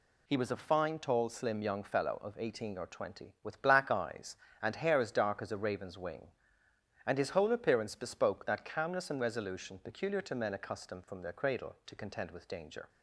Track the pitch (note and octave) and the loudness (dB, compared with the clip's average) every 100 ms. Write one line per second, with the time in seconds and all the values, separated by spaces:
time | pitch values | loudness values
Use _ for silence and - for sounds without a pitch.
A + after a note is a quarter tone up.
0 | _ _ _ C#3 B2 A#2 - D#3 D#3 D#3+ | _ _ _ 0 0 -2 2 2 2 -2
1 | - A#2+ A#2 - A#2+ G#2+ G#2 G2+ G2+ G2+ | 2 2 2 -2 -2 0 0 -2 0 0
2 | D#2 G#1 G#2 G2 A2+ - A2 F#2 E2+ - | 0 -2 -8 -6 -6 -4 -6 -6 -10 -8
3 | F#2 G2 G2 _ - - C#3 C3+ C3+ G#2+ | -10 -10 -16 _ -12 2 8 8 8 0
4 | E2 - - - - - A2 G#2+ D#3+ D3 | 0 -8 -14 -16 -20 -4 -2 0 4 4
5 | A2 - G#2 G2+ G2 G#2 G#2+ G2+ F#2 F#2 | 4 4 2 0 -4 -2 -2 -2 -6 -8
6 | F2+ C#2+ - _ _ _ _ _ _ _ | -8 -8 -16 _ _ _ _ _ _ _
7 | - C3+ C3+ F#3 G#3 A#3 E3+ A#2+ G#2+ - | -2 0 4 4 4 4 4 4 2 -6
8 | A#2+ - A2 F#2+ - G#2+ - - D#3+ F3+ | -10 2 2 4 -2 -2 -2 -4 -2 -4
9 | E3+ C#3+ A#2+ A2+ G2 F#2 - F#2+ A#2+ - | -4 -2 -2 -2 -4 -6 -10 -12 -14 -6
10 | G3 G3+ F#3 B2+ A2 G2 - G2+ - F#2 | -2 -2 -4 -2 -2 -4 -6 -8 -8 -12
11 | - F#2+ F2 - C#3 A#2 - - - - | -10 -10 -10 -2 -2 -2 -6 -14 -18 -12
12 | G#2 A2+ F2+ F2 - F2+ D2+ - - _ | -8 -6 -8 -8 -10 -10 -10 -14 -14 _